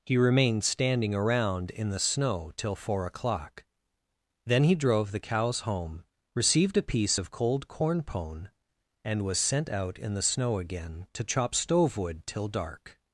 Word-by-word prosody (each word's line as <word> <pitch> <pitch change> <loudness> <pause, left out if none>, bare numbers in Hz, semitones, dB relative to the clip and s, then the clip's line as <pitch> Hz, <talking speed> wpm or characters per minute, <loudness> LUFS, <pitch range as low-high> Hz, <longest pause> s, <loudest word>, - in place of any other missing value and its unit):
He 130 - +2
remained 125 -3 +5
standing 125 -3 +2
around 100 -4 0
in 110 -1 -5
the 95 -1 -4
snow 110 - 0
till 100 -3 -4
four 95 -1 -3
o'clock, 90 - -6 0.8
then 125 +3 +4
he 175 +5 +6
drove 110 - +1
the 105 - -4
cows 115 +2 -1
home, 85 -5 -6 0.3
received 165 - +4
a - - +6
piece 105 - +1
of 95 -3 -6
cold 125 +4 -2
corn 160 +1 -1
pone, 85 - -9 0.5
and 105 -2 -2
was 95 -2 -1
sent 140 - +2
out 95 -1 -4
in 105 -2 -6
the 100 - -4
snow 120 0 +2
again 90 -1 -9
to 120 - -5
chop 120 +2 -1
stove 165 -8 +3
wood 85 -4 -6
till 105 0 -5
dark. 100 -7 -8
110 Hz, 170 wpm, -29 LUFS, 95-125 Hz, 0.8 s, he